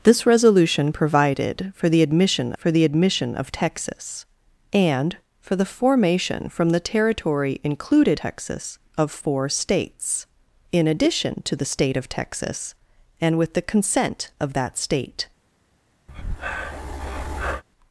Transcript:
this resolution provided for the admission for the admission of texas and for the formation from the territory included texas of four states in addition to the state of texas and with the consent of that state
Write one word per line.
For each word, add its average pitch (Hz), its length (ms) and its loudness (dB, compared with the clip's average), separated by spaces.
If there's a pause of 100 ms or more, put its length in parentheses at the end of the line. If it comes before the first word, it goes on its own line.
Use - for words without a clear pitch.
this - 220 6
resolution 202 640 4
provided 147 840 0
for - 120 -2
the 165 140 4
admission 156 560 2
for - 120 -2
the 160 140 4
admission 156 520 0
of - 180 -6
texas - 720 -8 (480)
and 160 440 2 (240)
for - 140 -4
the 190 100 2
formation 214 840 0
from 170 220 0
the 170 100 2
territory 160 840 -2
included 165 560 2
texas - 640 -8 (180)
of 151 140 0
four 139 380 -2
states - 760 -4 (460)
in 170 160 4
addition 160 560 0
to - 140 -4
the 139 80 -4
state 135 320 0
of 127 120 -4
texas - 680 -8 (460)
and 165 160 2
with 165 180 0
the 175 80 0
consent - 760 -2
of 139 140 -4
that 131 260 -4
state - 480 -6 (2750)